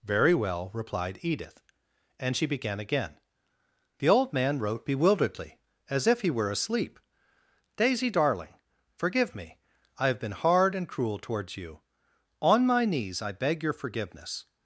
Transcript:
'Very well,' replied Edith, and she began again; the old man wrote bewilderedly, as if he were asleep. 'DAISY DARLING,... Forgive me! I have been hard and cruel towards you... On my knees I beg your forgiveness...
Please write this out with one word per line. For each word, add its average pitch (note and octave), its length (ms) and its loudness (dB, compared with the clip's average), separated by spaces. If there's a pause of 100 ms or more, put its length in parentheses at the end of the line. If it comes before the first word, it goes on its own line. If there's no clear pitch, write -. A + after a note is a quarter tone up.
'Very G#2+ 300 4
well,' F#2+ 400 -2
replied G2 480 -4
Edith, D#3 400 -6 (580)
and B2+ 160 -2
she - 100 0
began A#2+ 340 -4
again; G#2 400 -4 (800)
the C#3 100 2
old B3 240 4
man C#3 240 0
wrote A2 260 -2
bewilderedly, C#3 760 2 (320)
as C3+ 160 2
if A#3 140 4
he F#3 100 0
were A2 180 0
asleep. F#3 500 -4 (760)
'DAISY B3 340 0
DARLING,... C#3+ 460 0 (420)
Forgive G#3+ 380 0
me! E2+ 240 -12 (380)
I C3+ 100 0
have B2+ 120 0
been G#2 240 -6
hard F3+ 300 4
and F#3 160 -6
cruel G#2+ 300 -2
towards G#2 360 -6
you... E2 260 -12 (600)
On G#3 240 6
my A#3+ 200 2
knees A#2 360 -2
I G#2 100 -4
beg D3 300 -2
your D3+ 120 -2
forgiveness... G#2+ 720 -8 (200)